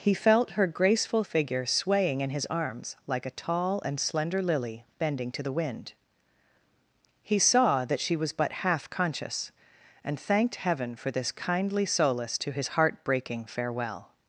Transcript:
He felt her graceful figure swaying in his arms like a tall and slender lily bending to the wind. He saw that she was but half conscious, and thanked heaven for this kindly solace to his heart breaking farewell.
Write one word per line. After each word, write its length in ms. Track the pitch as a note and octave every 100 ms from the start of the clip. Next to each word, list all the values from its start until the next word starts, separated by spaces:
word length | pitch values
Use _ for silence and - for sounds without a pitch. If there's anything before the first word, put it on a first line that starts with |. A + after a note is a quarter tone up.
He 140 | G#3
felt 380 | G3 A3 A3 A#3+
her 120 | -
graceful 580 | F#3 - F#3 A3 - A3
figure 440 | G#3 D#3+ C#3+ C3 B2
swaying 560 | - F#3 G3 F3+ C3+
in 80 | C#3
his 160 | C#3 C3+
arms 500 | E3+ D3 A#2 - - -
like 200 | B2+ C3
a 40 |
tall 520 | - - E3+ F3+ G3+
and 160 | - C#3+
slender 420 | - D#3+ D#3+ F#3+
lily 440 | F3+ D3+ A#2+ A2+ - _
bending 320 | D#3 C#3 B2
to 100 | -
the 100 | C#3
wind. 400 | C#3 D#3 A2 - _ _ _ _ _ _ _ _ _ _ _ _ _
He 160 | - G#3
saw 460 | - B3 A#3 C3+
that 160 | B2 D3
she 160 | - E3
was 160 | D#3
but 320 | - D3+ -
half 260 | F#3 D#3 -
conscious, 600 | - F3 D3 - - - _ _ _ - _
and 160 | - C#3+
thanked 380 | - G3+ A#3+ -
heaven 400 | F#3 D3+ B2 A#2+
for 160 | C3+
this 200 | B2+ B2
kindly 520 | - - F3+ G3 G3+
solace 540 | G3 - D3 A#2+ A#2 -
to 140 | -
his 160 | C3+ C3
heart 360 | - D#3+ -
breaking 400 | - C3 - A#2+
farewell. 680 | A2 - B2 A#2+ A#2 F#2 - _